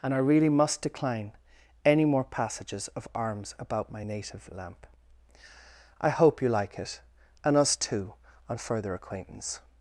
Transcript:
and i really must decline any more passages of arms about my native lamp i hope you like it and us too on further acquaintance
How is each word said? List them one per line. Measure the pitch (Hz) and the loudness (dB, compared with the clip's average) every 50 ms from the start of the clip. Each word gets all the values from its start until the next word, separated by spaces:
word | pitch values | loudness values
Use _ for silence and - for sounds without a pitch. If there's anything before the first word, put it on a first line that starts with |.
| - | -2
and | 131 135 | 0 0
i | |
really | 135 135 139 151 156 156 156 | 2 4 6 6 6 6 6
must | 147 143 151 151 - - | 6 4 4 2 2 -4
decline | - 151 - - 151 131 120 110 104 107 - - _ _ - - _ _ _ _ _ | -6 -8 -6 -4 -4 -4 -4 -4 -6 -10 -12 -18 _ _ -20 -20 _ _ _ _ _
any | 147 147 156 156 | 6 6 6 6
more | 151 139 131 127 | 4 4 2 0
passages | - - - 117 107 - - - - - 101 - - | -2 -2 -4 -2 -2 -4 -10 -10 -10 -10 -10 -10 -8
of | _ 123 - - - | _ -12 -12 -8 -6
arms | 113 113 113 107 104 101 - - - | -4 -4 -4 -4 -6 -10 -12 -12 -14
about | 127 - 120 110 104 - | -8 -4 -4 -4 -4 -6
my | 110 107 | -8 -10
native | 104 104 107 107 98 - - 98 - - | -8 -6 -6 -8 -8 -10 -14 -14 -16 -14
lamp | - 92 92 87 - - - - - _ _ - - - _ _ - - - - - - - - - - - - - _ | -14 -12 -12 -12 -14 -18 -20 -20 -20 _ _ -20 -20 -20 _ _ -20 -20 -20 -20 -20 -20 -20 -20 -20 -20 -20 -20 -12 _
i | - 147 | -2 -2
hope | 143 - 170 151 - - | 4 6 6 6 6 4
you | 139 123 | -2 0
like | 113 104 101 - - - | 0 0 -2 -4 -6 -10
it | 90 - - - - _ _ _ - _ _ - | -10 -10 -12 -16 -18 _ _ _ -20 _ _ -4
and | - 151 143 | 0 4 4
us | 143 143 139 - | 4 4 4 2
too | - - - - 104 95 101 - _ - - - - _ - | -2 -2 -4 -4 -4 -4 -6 -12 _ -20 -20 -20 -20 _ -8
on | 120 113 | -8 -8
further | - - 120 110 98 101 90 | -4 -4 -4 -4 -2 -4 -6
acquaintance | 90 - - 104 95 - - - - - - - - _ - _ _ | -6 -8 -10 -10 -10 -10 -12 -14 -12 -10 -10 -10 -12 _ -20 _ _